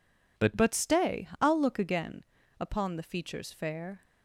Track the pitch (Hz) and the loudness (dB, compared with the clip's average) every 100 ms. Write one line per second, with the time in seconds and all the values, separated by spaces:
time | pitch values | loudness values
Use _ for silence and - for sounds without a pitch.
0 | _ _ _ _ 110 - 226 - - 320 | _ _ _ _ 2 4 2 2 2 2
1 | 339 - 180 175 294 320 277 - 175 175 | 2 -2 -8 0 2 4 2 0 -2 -2
2 | 156 - _ _ _ _ 175 214 190 165 | -4 -12 _ _ _ _ -6 -2 -4 -6
3 | - 180 165 - - - 160 156 175 196 | -6 -8 -6 -10 -10 -6 -6 -6 -10 -12
4 | _ _ | _ _